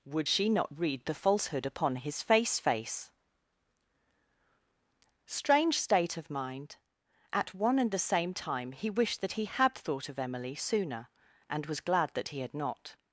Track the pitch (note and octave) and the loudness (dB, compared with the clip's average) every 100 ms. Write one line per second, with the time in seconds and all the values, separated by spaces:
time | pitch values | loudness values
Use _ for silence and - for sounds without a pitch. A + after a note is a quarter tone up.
0 | C#3 D#3 D3+ - G#3 G#3 - D3 E3+ C3+ | -2 -2 0 2 4 4 2 0 -2 0
1 | - D3+ G3 G#3 - C#3 C3+ - D3+ B2+ | -4 0 2 2 2 -2 -2 0 0 0
2 | D3 - - A3 A#3 - D3 A2+ A2+ - | -4 -8 4 4 4 0 0 0 -2 -10
3 | - _ _ _ _ _ _ _ _ _ | -12 _ _ _ _ _ _ _ _ _
4 | _ _ _ _ _ _ _ _ _ _ | _ _ _ _ _ _ _ _ _ _
5 | _ _ - - - C#4+ E4 - - F#3+ | _ _ -10 -6 4 4 4 0 2 2
6 | E3+ - - C#3 C3 C3 D3 - _ _ | 2 -4 -6 -6 -4 -8 -12 -18 _ _
7 | _ _ _ G3+ - F#3 A3 C4+ A#3 F#3+ | _ _ _ -4 -4 0 2 4 2 0
8 | - F3+ F3 F#3 E3 C3 B2+ C3+ A3 G3+ | 2 2 0 -4 -4 -4 -4 -4 -2 0
9 | A3+ - F#3+ - G#3 - C4 - - C3+ | 0 0 -4 -2 -4 2 2 2 -4 -4
10 | - C3+ B2+ B2 B2+ D3 - A3 F3 A#2 | -4 -4 -4 -4 -6 -6 0 0 0 -4
11 | A#2+ _ _ _ _ D3+ D3 D3+ - F3+ | -10 _ _ _ _ -4 -2 -4 2 2
12 | D3+ - - C#3+ B2+ D3 C#3 - - - | 2 -2 -6 -6 -6 -4 -4 -6 -14 -20
13 | _ | _